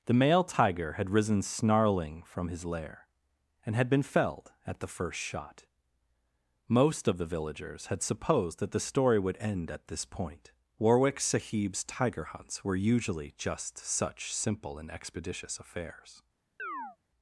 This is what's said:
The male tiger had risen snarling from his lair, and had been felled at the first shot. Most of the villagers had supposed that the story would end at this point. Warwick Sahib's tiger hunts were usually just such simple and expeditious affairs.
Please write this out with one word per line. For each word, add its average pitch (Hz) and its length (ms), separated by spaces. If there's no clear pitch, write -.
The - 100
male 147 280
tiger 87 500
had 95 180
risen 107 320
snarling 101 800
from 90 240
his 85 180
lair, 85 420
and 110 120
had 127 120
been 135 140
felled 139 500
at 92 140
the 92 80
first 85 320
shot. - 480
Most 135 400
of 92 120
the 85 120
villagers 78 540
had 98 160
supposed 107 580
that 101 120
the 107 80
story 127 400
would 92 180
end 95 320
at - 200
this - 160
point. - 480
Warwick 123 400
Sahib's 104 640
tiger - 400
hunts - 400
were 98 260
usually 87 480
just - 400
such - 560
simple 76 460
and 78 100
expeditious - 680
affairs. - 640